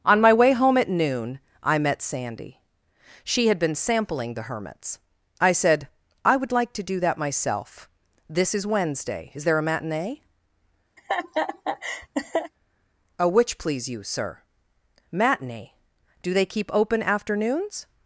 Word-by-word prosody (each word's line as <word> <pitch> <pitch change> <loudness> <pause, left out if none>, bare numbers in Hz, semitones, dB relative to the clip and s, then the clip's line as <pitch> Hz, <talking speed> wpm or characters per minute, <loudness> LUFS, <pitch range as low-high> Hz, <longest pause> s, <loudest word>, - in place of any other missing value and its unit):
On 205 +1 +7
my 225 0 +9
way 245 +4 +8
home 260 0 +5
at 250 - +3
noon, 135 -8 -1 0.2
I 155 - +3
met 145 -1 0
Sandy. 120 -3 -7 0.6
She 240 -2 +2
had 210 -4 +3
been 165 -3 +1
sampling 160 - -1
the 115 +1 -9
hermits. 110 -6 -8 0.4
I 185 +1 +6
said: 155 -5 +3 0.4
"I 255 - +7
would 270 -1 -5
like 240 -1 +1
to 205 - -5
do 190 0 -3
that 165 -3 +1
myself. 145 -3 -3 0.4
This 180 +6 +1
is 205 -1 -2
Wednesday. 180 -10 -2
Is 145 - -9
there 160 -1 +3
a - - -2
matinee?" 160 - -3 3.0
"A 175 0 +4
which, 235 +6 +3
please 140 -7 -3
you, 120 -4 -8
sir?" 100 - -5 0.7
"Matinee. 120 -6 0 0.5
Do 180 - -2
they 195 0 +4
keep 205 +3 -5
open 220 +2 +2
afternoons?" 215 - -1
180 Hz, 140 wpm, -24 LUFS, 145-220 Hz, 3.0 s, my